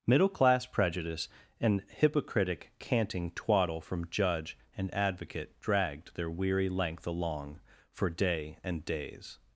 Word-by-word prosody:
Middle 140 +11 +7
class 130 -8 +5
prejudice 85 -8 0 0.3
and 105 -4 +3
hypocritic 110 - +1
canting 100 -7 0
twaddle 90 -4 +2
from 85 +1 -5
Judge 85 -5 0 0.2
and 95 -1 -3
advocate 100 -1 -2
dragged 90 -7 0
their 85 -2 -3
weary 95 +2 +1
length 90 -3 -2
along 80 -4 -4 0.3
for 95 - -1
day 80 -2 -1
and 85 -5 -4
days. - - -6
90 Hz, 125 wpm, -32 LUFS, 85-100 Hz, 0.3 s, Middle